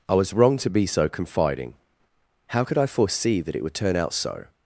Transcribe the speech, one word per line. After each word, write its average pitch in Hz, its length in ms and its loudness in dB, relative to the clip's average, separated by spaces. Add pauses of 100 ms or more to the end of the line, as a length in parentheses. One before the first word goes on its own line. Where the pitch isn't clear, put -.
I 92 40 4
was 95 200 2
wrong 123 240 6
to 101 120 -2
be 98 160 2
so 82 220 0
confiding. 73 680 -2 (720)
How 120 180 0
could - 120 -2
I 143 80 2
foresee 113 560 0
that 76 140 -8
it 64 80 -4
would 76 120 -8
turn 95 200 0
out 85 180 -2
so - 380 -8 (140)